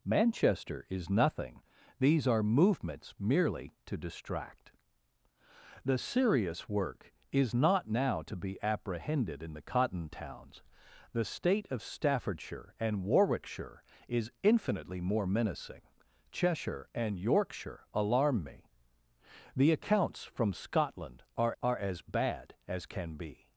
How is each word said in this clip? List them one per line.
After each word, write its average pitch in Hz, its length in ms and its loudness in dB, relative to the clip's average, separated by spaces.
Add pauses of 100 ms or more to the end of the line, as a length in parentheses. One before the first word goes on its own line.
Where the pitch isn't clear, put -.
"Manchester 110 840 2
is 90 220 -4
nothing; 101 500 0 (380)
these 139 280 4
are 113 140 4
movements 107 760 2
merely 104 520 0 (140)
to - 100 -4
distract. 82 760 -8 (1120)
The 131 140 2
serious 143 680 2
work 95 460 -4 (180)
is 131 220 2
not 147 380 2
now 110 320 2
to - 140 -8
be 95 260 -4
apprehended 101 800 -2
in 82 100 -8
the 76 100 -10
cotton 95 460 0
towns. - 540 -14 (500)
The 117 140 0
state 202 440 0
of 123 120 -4
Staffordshire - 1000 -4
and 107 240 0
Warwickshire 107 800 0 (240)
is 117 240 -2 (100)
infinitely 92 600 0
more 101 240 0
menacing. 101 560 -2 (500)
Cheshire 98 640 -2
and 107 260 -2
Yorkshire 117 760 -2
alarm 117 480 2
me. - 260 -12 (840)
The 139 180 4
accounts 180 520 0
from 104 300 0
Scotland 95 720 -4 (120)
are 117 260 0
are 123 160 0
as 98 240 -2
bad 82 540 -4 (140)
as 90 180 -4
can 82 300 -6
be. 76 400 -10